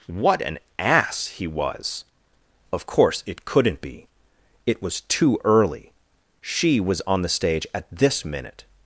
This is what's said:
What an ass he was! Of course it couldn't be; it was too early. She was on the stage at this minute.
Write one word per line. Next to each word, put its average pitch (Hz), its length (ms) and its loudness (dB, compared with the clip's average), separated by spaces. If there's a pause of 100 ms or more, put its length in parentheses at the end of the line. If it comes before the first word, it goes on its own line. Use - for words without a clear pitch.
What 123 340 0
an 76 180 -6 (200)
ass 120 480 0
he - 200 -8
was! - 580 -6 (680)
Of 180 140 -4
course - 400 2
it - 200 -10
couldn't 117 360 2
be; - 260 -14 (580)
it 117 160 0
was 92 200 -6
too - 420 2
early. 107 500 4 (480)
She 151 380 0
was 95 260 0
on 95 160 2
the 87 80 -2
stage 80 440 -2
at 90 180 -6
this 135 340 0
minute. 71 380 -10 (220)